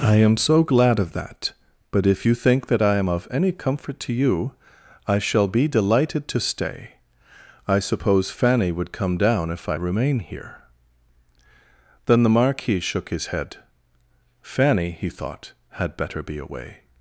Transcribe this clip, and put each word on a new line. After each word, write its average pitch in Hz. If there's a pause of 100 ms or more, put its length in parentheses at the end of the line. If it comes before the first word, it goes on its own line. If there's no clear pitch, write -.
"I 107
am 107
so 156
glad 123
of 90
that; - (380)
but 98
if 98
you 117
think 127
that 110
I 104
am 95
of 87
any 175
comfort 139
to -
you 120 (540)
I 101
shall 104
be 117
delighted 131
to 120
stay. - (760)
I 98
suppose 98
Fanny 120
would 85
come 90
down 101
if 85
I 80
remain 101
here." - (1500)
Then 120
the 113
Marquis 120
shook -
his 85
head. 78 (880)
Fanny, 110
he 87
thought, - (180)
had 85
better 78
be 76
away. 67 (200)